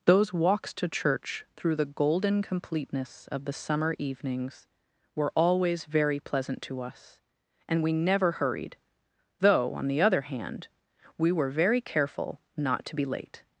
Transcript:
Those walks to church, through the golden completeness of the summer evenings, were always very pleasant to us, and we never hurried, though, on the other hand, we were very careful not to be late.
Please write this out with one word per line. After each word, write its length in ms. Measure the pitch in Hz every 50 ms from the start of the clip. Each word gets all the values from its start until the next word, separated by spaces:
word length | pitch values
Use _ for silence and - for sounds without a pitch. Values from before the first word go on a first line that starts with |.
| _
Those 280 | - 180 196 208 202 -
walks 400 | 170 160 175 202 208 - - -
to 120 | - -
church, 580 | 170 - - - 151 135 - - - - - - _ _
through 200 | - - 165 160
the 100 | 147 151
golden 560 | 139 143 - 147 147 160 185 190 202 202 202
completeness 840 | 202 - 190 180 - - 165 156 139 - - 135 131 - - - -
of 180 | - - 139 139
the 80 | 139 139
summer 420 | - - - 151 156 156 160 160 -
evenings, 680 | 147 139 135 - - 135 127 127 127 123 - - _ _ _ _ _ _ _ _ _ _ _
were 160 | 156 147 - _
always 500 | 156 165 175 180 185 185 175 170 165 -
very 340 | 151 151 156 151 147 143 147
pleasant 420 | _ - - 135 127 - 131 - -
to 180 | - 135 127
us, 400 | 123 127 - - - - - _ _ _ _ _ _ _ _ _ _
and 160 | - 165 165 156
we 100 | 160 160
never 400 | 160 165 185 190 196 190 170 170
hurried, 440 | - 143 131 107 78 76 80 - _ _ _ _ _ _ _ _ _ _ _ _ _
though, 340 | 185 202 185 131 123 123 -
on 140 | 143 139
the 140 | 139 139 147
other 200 | 175 220 202 143
hand, 460 | 131 - 143 120 95 62 - - - - _ _ _ _ _ _ _ - _
we 140 | - 160 170
were 180 | 185 170 139 135
very 320 | 139 151 170 202 240 254
careful 580 | - - - 156 143 143 - - - - - - _ _ _
not 260 | - 147 135 127 - -
to 100 | - -
be 100 | 147 139
late. 380 | 135 127 - - _ - - - _ _ _